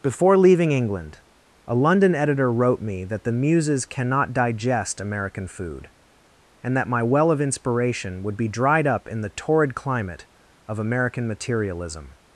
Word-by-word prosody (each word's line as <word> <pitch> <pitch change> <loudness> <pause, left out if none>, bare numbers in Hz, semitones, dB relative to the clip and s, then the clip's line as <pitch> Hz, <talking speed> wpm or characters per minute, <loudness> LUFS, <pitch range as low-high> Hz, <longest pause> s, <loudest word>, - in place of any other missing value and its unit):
Before 175 - +4
leaving 180 -4 +6
England 100 - -3 0.5
a 120 - -2
London 175 +8 +5
editor 145 -3 +1
wrote 125 0 +2
me 95 -4 -7
that 105 0 -7
the 120 - -2
Muses 145 +1 +1
cannot 130 0 -1
digest 120 -3 -1
American 100 0 -6
food, 80 -7 -12 0.7
and 125 +1 -2
that 130 - 0
my 120 -1 -1
Well 145 +7 +3
of 160 -3 +2
Inspiration 120 -8 -2
would 105 0 -6
be 115 +2 -2
dried 140 +8 +2
up 125 -7 -1
in 110 0 -7
the 105 - -6
torrid 155 -1 0
climate 115 - -5 0.4
of 110 0 -7
American 120 +2 -2
Materialism. 90 - -6
120 Hz, 155 wpm, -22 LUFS, 105-140 Hz, 0.7 s, leaving